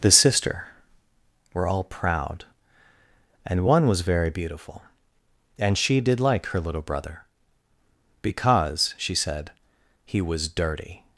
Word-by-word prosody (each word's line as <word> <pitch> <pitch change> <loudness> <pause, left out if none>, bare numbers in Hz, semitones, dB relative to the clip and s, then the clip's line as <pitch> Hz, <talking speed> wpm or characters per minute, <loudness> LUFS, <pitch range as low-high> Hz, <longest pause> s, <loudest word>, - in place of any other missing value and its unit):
The - - +5
sister - - +7 0.9
were 90 +1 -2
all 95 +1 -1
proud, 90 -5 -4 1.0
and 90 0 -2
one 155 - +5
was 100 -8 +2
very 85 -2 0
beautiful, 85 0 -10 0.8
and 100 -1 +1
she 135 +5 +3
did 125 0 +1
like 130 -4 +1
her 95 - -3
little 80 -2 -6
brother, 70 -2 -8 1.0
"because", - - +2
she - - -4
said, 75 0 -2 0.5
"he 100 - -2
was 80 -3 -3
dirty". 80 -1 -6
90 Hz, 125 wpm, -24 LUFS, 80-100 Hz, 1.0 s, sister